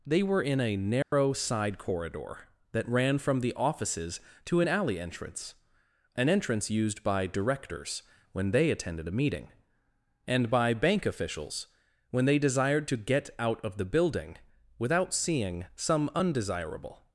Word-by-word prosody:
They 160 +6 +3
were 195 -1 +3
in 140 -3 +1
a 110 -5 +1
narrow 135 +7 +2
side 105 -6 -1
corridor 85 -3 -6 0.2
that 115 +1 -2
ran 130 +3 +3
from 140 -2 +1
the 120 -1 0
offices 85 +1 -2 0.3
to 175 0 +3
an 170 - +4
alley 175 - +1
entrance, 85 -1 -9 0.6
an 125 +3 +3
entrance 125 - +2
used 110 -1 0
by 100 -2 +1
directors 100 +10 -3 0.3
when 95 +1 -2
they 160 +9 +5
attended 85 - -4
a 100 +7 -3
meeting, 140 +1 -1 0.7
and 125 -2 +2
by 120 -2 +4
bank 180 - +3
officials - - -4 0.4
when 125 +1 +2
they 140 +1 +6
desired 145 +1 +2
to 135 - 0
get 130 +7 0
out 115 -1 -1
of 105 -2 -6
the 95 - -2
building 160 - 0 0.4
without 175 +10 +1
seeing 105 - 0
some 150 -3 +1
undesirable. 115 - -2
125 Hz, 150 wpm, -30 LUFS, 105-145 Hz, 0.7 s, they